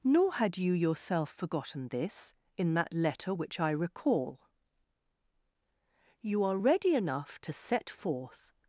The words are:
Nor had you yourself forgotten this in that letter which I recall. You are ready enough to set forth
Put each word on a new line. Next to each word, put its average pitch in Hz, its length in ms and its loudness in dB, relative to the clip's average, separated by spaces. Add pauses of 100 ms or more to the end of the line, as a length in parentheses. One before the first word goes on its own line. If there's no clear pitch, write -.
Nor 339 300 4
had 202 240 0
you 180 160 2
yourself 165 580 0
forgotten 139 580 -6
this - 440 -4 (240)
in 170 160 0
that 165 180 0
letter 165 440 -2
which - 240 -8
I 160 100 0
recall. 151 760 -2 (1700)
You 208 240 0
are 190 140 2
ready 311 400 4
enough 147 460 -2
to 160 100 -8
set - 380 -2
forth - 640 -6 (160)